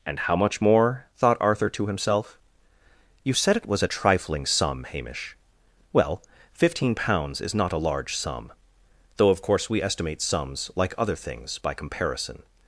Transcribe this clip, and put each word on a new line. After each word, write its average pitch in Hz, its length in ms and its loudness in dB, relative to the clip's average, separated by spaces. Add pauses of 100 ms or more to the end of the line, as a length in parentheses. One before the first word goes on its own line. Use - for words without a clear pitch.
"And 73 180 -6
how 85 140 0
much 101 260 2
more?" 113 440 4 (100)
thought 120 240 4
Arthur 104 300 2
to - 160 -4
himself. 104 540 -2 (840)
"You 131 100 0
said 196 220 2
it 226 120 -4
was 101 160 0
a 90 40 0
trifling 82 640 0
sum, 67 380 0
Hamish!" - 520 -10 (540)
"Well, 85 320 2 (300)
fifteen 143 420 2
pounds 76 460 -2
is 98 120 -6
not 95 200 0
a 85 40 0
large 73 380 -2
sum. 60 380 -8 (640)
Though, 101 140 8
of 92 120 2
course, - 260 2
we 107 140 0
estimate 85 380 -4
sums, 69 540 -4
like 92 240 0
other 104 160 -2
things, 62 420 -10
by 73 180 -4
comparison. 71 680 -6 (260)